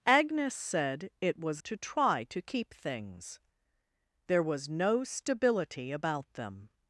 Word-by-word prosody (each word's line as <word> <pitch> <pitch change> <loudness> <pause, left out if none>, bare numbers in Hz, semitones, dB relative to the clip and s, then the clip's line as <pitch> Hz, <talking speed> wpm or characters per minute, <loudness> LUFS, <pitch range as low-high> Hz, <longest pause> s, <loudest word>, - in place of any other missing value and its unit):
Agnes 285 +1 +6
said 150 +1 -2
it 180 -2 +1
was 155 -2 -4
to 220 - -6
try 270 +5 +2
to 180 -2 -7
keep 235 +2 -4
things; 105 - -8 0.9
there 175 -1 +5
was 150 -3 -3
no 200 +11 +2
stability 215 - 0
about 150 -2 -3
them. 100 +1 -11
170 Hz, 130 wpm, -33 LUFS, 140-235 Hz, 0.9 s, Agnes